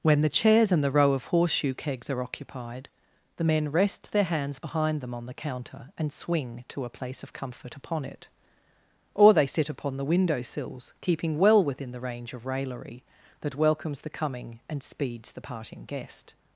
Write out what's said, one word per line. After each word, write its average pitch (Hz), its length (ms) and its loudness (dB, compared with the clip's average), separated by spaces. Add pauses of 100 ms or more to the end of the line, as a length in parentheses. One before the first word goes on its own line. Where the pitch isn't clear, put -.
When 151 200 6
the 151 80 4
chairs 220 420 6
and 156 120 4
the 139 80 0
row 143 220 6
of 131 120 -2
horseshoe 170 500 2
kegs 131 340 -6
are 127 140 -2
occupied, 127 680 -10 (480)
the 170 60 -2
men 156 260 2
rest 180 420 0
their 208 120 2
hands 143 340 -2
behind 156 420 -2
them 120 140 -6
on 120 140 -8
the 127 60 -10
counter 127 640 -8
and 151 160 -2
swing 127 580 -4
to 135 160 -4
a 120 40 -8
place 127 320 -8
of - 120 -14
comfort - 420 -10
upon 151 280 -6
it, - 240 -12 (880)
or 208 180 10
they 165 140 6
sit 143 240 0
upon 135 280 -6
the 135 80 -4
window 165 360 2
sills, 127 600 -10
keeping 160 360 0
well 202 260 6
within 135 280 -4
the 123 100 -10
range 120 320 -8
of 120 140 -8
raillery 131 560 -6 (380)
that 151 120 -2
welcomes 147 480 2
the - 80 -8
coming 123 580 -6
and 143 140 -4
speeds 120 520 -6
the - 80 -12
parting 117 440 -10
guest. - 480 -12 (220)